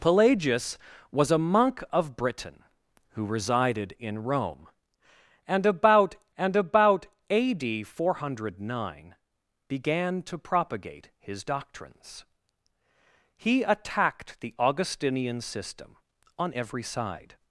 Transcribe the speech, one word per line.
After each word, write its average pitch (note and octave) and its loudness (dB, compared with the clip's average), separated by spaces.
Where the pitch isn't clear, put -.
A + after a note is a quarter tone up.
Pelagius F3 4
was C#3 2
a D#3+ 4
monk G#3 2
of D3+ 0
Britain, A#2 -6
who A2 -6
resided A2 0
in G#2+ -8
Rome, G2+ -4
and F#3+ 0
about G#3 6
and F#3 -2
about G#3 4
a A#3+ 0
d. A#2 -4
Four E3 -4
hundred A2 -6
nine G2 -8
began E3+ -4
to F3 -10
propagate G2+ -4
his G2 -12
doctrines. - -10
He B3 2
attacked - -2
the A#2 -10
Augustinian C3 0
system - -10
on E3+ -4
every A#2+ -6
side. G2 -8